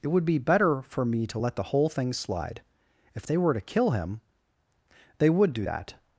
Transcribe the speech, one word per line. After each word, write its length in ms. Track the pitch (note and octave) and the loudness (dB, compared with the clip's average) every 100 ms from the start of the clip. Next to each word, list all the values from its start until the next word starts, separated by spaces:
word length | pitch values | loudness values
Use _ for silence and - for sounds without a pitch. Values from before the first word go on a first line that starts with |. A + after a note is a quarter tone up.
"It 60 | C#3+ | 2
would 180 | F3+ | 0
be 120 | E3 D#3 | 2 0
better 440 | B2 F#3+ F#3+ C3+ | 2 4 4 2
for 240 | - - | -2 -2
me 220 | A#2+ A#2 A2+ | 0 0 -2
to 120 | A2+ | -2
let 180 | A#2+ | -2
the 80 | - | -2
whole 260 | G2 C#3 D#3 | 0 2 2
thing 240 | - B2+ | 0 -4
slide. 480 | A#2+ - F#2 D#2+ - _ _ _ _ _ | -4 -4 -6 -6 -10 _ _ _ _ _
If 120 | - - | -14 -4
they 100 | E3 | 0
were 160 | F3 | 2
to 80 | A#2 | 0
kill 300 | - A3 B3 | -2 0 2
him!" 300 | A2+ E2+ G#2+ _ _ _ _ _ _ _ - _ _ | 0 -2 -8 _ _ _ _ _ _ _ -20 _ _
"They 100 | D#3 | 2
would 240 | E3+ G3+ | 4 2
do 140 | A#2 | 0
that. 320 | F#2 D#2+ - - _ | -4 -6 -10 -20 _